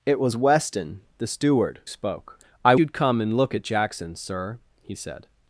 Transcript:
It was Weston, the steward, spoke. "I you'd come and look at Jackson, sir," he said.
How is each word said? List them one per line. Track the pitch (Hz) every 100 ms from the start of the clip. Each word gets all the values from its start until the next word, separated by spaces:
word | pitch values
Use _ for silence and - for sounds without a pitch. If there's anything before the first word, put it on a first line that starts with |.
It | - 139
was | 127
Weston, | 113 139 151 - 101 78 98 _ _
the | 113
steward, | - 143 135 92 -
spoke. | - - 101 82 - - _ _
"I | 123 127
you'd | 156
come | - 139 120
and | 107 117
look | 131
at | 101
Jackson, | - 107 107 - 85
sir," | 87 - 92 92 120 _ _
he | -
said. | 101 - 123 - _